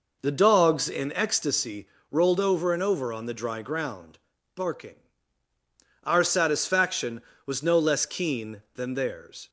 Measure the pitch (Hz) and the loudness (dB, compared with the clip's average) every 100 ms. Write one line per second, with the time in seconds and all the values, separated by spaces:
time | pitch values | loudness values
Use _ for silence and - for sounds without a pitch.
0 | _ _ 139 143 208 202 165 156 156 143 | _ _ -4 4 6 8 6 4 -2 -4
1 | 139 175 208 - 151 - 117 104 98 _ | -4 -2 -2 -2 -2 -4 -4 -10 -14 _
2 | _ 147 180 180 196 180 175 170 196 175 | _ 2 2 4 2 0 0 0 0 0
3 | 127 113 117 117 117 110 110 156 151 95 | -2 -4 -6 -4 -4 -4 -4 -4 -4 -8
4 | 82 - _ _ _ - 185 - 110 - | -16 -20 _ _ _ -6 -6 -6 -14 -20
5 | _ _ _ _ _ _ _ _ _ _ | _ _ _ _ _ _ _ _ _ _
6 | 143 170 170 185 160 147 - 185 180 - | 2 2 4 2 2 0 0 2 2 -2
7 | 123 117 _ _ - 131 156 170 156 143 | -6 -8 _ _ -8 -2 2 4 4 0
8 | - - 175 123 110 104 _ - 127 131 | -2 -4 -4 -2 -6 -12 _ -8 -6 -2
9 | 127 85 82 - - | -4 -6 -14 -20 -18